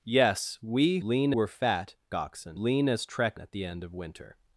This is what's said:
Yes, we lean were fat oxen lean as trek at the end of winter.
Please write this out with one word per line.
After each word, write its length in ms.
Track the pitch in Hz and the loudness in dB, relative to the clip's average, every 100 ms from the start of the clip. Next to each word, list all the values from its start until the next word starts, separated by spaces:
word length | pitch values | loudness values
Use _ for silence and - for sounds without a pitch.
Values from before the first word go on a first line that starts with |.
Yes, 540 | 113 123 120 101 - - | 4 6 6 4 -6 -10
we 380 | 110 120 156 185 | -2 2 4 2
lean 340 | 107 123 143 | 0 2 2
were 160 | 127 104 | 2 0
fat 480 | - 123 90 95 - _ | 0 0 0 -4 -16 _
oxen 460 | 87 80 - 85 | -6 -6 -10 -14
lean 340 | 80 113 135 139 | -4 0 2 2
as 160 | 113 | 0
trek 360 | - - 113 - | -4 -2 -2 -2
at 120 | - | -12
the 140 | 98 | -8
end 180 | 92 87 | -6 -8
of 100 | 87 | -10
winter. 440 | 90 85 - - - _ | -10 -10 -12 -18 -20 _